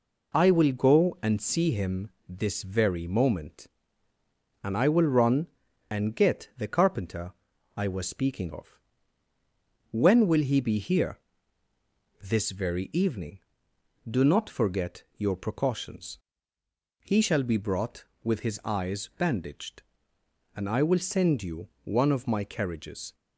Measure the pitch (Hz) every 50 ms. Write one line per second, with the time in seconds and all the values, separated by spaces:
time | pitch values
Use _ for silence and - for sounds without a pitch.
0 | _ _ _ _ _ _ - 151 175 190 185 165 156 143 131 123 - 127 143 156
1 | 175 180 - - - 110 107 104 - - - 165 170 170 117 101 98 92 92 92
2 | 98 - _ _ _ - 92 92 107 101 - - - 95 98 113 110 101 90 85
3 | 85 85 92 110 131 135 107 82 78 - _ - - - _ _ _ _ _ _
4 | _ _ _ _ _ _ _ _ _ _ _ _ - 98 98 104 127 151 156 170
5 | 170 151 127 123 117 117 123 143 170 - _ _ _ _ _ _ _ _ 107 104
6 | 104 107 110 - 202 185 - - - _ _ - 113 104 - - 185 190 190 117
7 | 92 - - 87 85 92 _ _ _ _ _ _ _ _ _ 104 104 101 92 95
8 | 87 - - - 135 135 - - 95 82 80 85 - _ _ _ _ _ _ _
9 | _ _ _ _ _ _ _ _ _ _ _ _ _ _ _ _ _ _ - 113
10 | 127 175 226 240 220 175 165 156 147 127 139 139 127 117 107 104 - - 180 175
11 | 107 - - _ _ _ _ _ _ _ _ _ _ _ _ _ _ _ _ _
12 | _ _ _ _ - 95 113 110 - - 98 98 95 87 87 90 95 - - -
13 | 196 185 123 104 80 73 - - _ _ _ _ _ _ _ _ _ _ _ _
14 | _ 113 110 127 131 143 170 214 214 - - - 117 98 87 95 87 90 _ -
15 | _ _ _ _ 104 101 92 - - 107 - - 139 135 120 - - - - -
16 | - - - _ _ _ _ _ _ _ _ _ _ _ _ _ _ _ _ _
17 | _ - 196 220 214 - 170 143 131 120 113 104 104 107 95 90 110 - _ -
18 | - _ _ _ _ 117 113 107 - 113 110 - - 110 107 98 92 92 98 101
19 | - - _ _ 175 175 131 92 78 76 71 _ - - _ - _ _ _ _
20 | _ _ _ _ _ _ _ _ _ _ _ 107 101 98 110 123 151 165 185 180
21 | - - - 190 185 175 151 120 92 87 80 80 92 - _ _ _ 101 101 117
22 | 135 147 143 123 - - 110 104 101 _ - - 104 90 85 78 - 78 76 -
23 | - - _ _ _ _ _